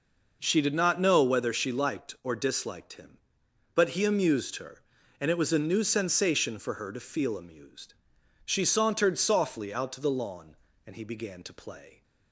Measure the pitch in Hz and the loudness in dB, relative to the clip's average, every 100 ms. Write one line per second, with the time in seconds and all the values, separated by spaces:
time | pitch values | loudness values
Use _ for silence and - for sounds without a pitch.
0 | _ _ _ _ - 160 143 151 175 170 | _ _ _ _ 0 2 2 2 2 4
1 | 185 175 131 127 120 110 135 123 139 101 | 6 6 6 4 2 -2 -2 0 -2 -4
2 | - - 131 117 131 - 113 90 - - | -12 -10 -6 -2 -2 -2 -4 -10 -14 -20
3 | 76 - _ _ _ _ _ - 170 175 | -20 -20 _ _ _ _ _ 2 2 2
4 | 208 208 180 135 - - 78 - _ _ | 2 4 4 4 0 -10 -12 -18 _ _
5 | _ _ 143 170 147 156 156 196 208 220 | _ _ -2 0 2 2 2 2 2 0
6 | 185 - 190 147 - 107 - 104 101 117 | 2 2 2 0 -2 -4 -8 -6 -8 -10
7 | - 160 131 98 85 78 69 - - _ | -8 -4 -2 -4 -10 -18 -20 -20 -20 _
8 | _ _ _ _ - - 175 214 220 208 | _ _ _ _ -4 0 2 2 2 2
9 | 196 170 - 208 156 - 101 110 131 - | 2 2 2 2 0 -4 -6 -4 -4 -4
10 | 143 131 110 90 78 - _ _ - 104 | -2 -2 -6 -10 -18 -20 _ _ -18 -14
11 | 107 110 110 90 85 - - 80 71 - | -10 -8 -8 -10 -16 -16 -16 -16 -20 -20
12 | _ _ _ | _ _ _